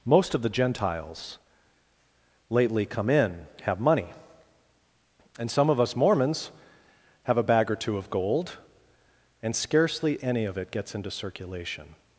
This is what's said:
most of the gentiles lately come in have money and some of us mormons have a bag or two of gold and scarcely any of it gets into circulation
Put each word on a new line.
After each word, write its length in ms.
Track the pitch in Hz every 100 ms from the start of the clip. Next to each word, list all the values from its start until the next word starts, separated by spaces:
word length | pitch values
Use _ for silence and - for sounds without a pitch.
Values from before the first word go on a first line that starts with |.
most 280 | 120 165 185
of 80 | 151
the 80 | 113
gentiles 880 | 113 127 120 98 82 80 82 - - _ _ _ _ _ _ _ _ _ _ _
lately 360 | 117 120 110
come 240 | 101 - 104
in 360 | 147 107 87 82 -
have 160 | - 92
money 280 | 131 151 87 - - - _ _ _ _ _ _ _ _ _ -
and 120 | 117
some 200 | - 147
of 100 | 131
us 160 | 117
mormons 560 | 123 160 180 131 160 - - - - _ _ _ _
have 140 | - 120
a 60 |
bag 260 | 117 113 110
or 60 |
two 220 | 107 - 101
of 120 | 95
gold 480 | 98 95 139 175 - - _ _ _ _ _ _ _
and 120 | 110
scarcely 680 | 113 - 151 160 - 156 143
any 220 | 127 120
of 120 | 107 95
it 160 | 92
gets 240 | 110 - 104
into 140 | 95
circulation 840 | - 98 - 92 90 85 - 76 78 _